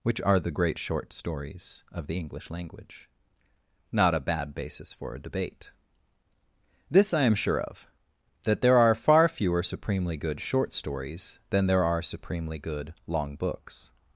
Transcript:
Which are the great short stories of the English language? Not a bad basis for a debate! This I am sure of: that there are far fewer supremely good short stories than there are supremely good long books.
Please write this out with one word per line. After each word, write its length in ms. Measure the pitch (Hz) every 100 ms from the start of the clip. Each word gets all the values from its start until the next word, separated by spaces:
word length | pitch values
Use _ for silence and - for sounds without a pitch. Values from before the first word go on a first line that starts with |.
Which 160 | 110 -
are 180 | 98 98
the 120 | 85
great 260 | 78 85 -
short 340 | - 78 -
stories 720 | - 87 76 71 90 - - _
of 160 | 90 76
the 100 | 92
English 320 | 76 - -
language? 600 | 85 87 - - - - _ _ _ _ _ _ _ _
Not 240 | 110 92
a 40 | 82
bad 360 | 71 80 73
basis 360 | 73 73 - -
for 200 | - 64
a 80 | 65
debate! 500 | 71 95 92 _ - _ _ _ _ _ _ _ _ _ _ _ _
This 240 | 165 202
I 80 | 160
am 140 | 127
sure 260 | 104 - 73
of: 260 | - - - _ _ _ _ _
that 180 | - 107
there 160 | 123 127
are 180 | 117
far 340 | 113 - 156 165
fewer 320 | - 95 87
supremely 560 | 87 87 - 95 90 80
good 220 | 80 73
short 340 | - 131 127
stories 680 | - 78 69 67 85 - - _
than 160 | 98 95
there 160 | 92
are 180 | 85 85
supremely 560 | - - - 87 82 78
good 360 | 82 73 76 -
long 300 | - 82 71
books. 560 | 71 90 - - - - _ _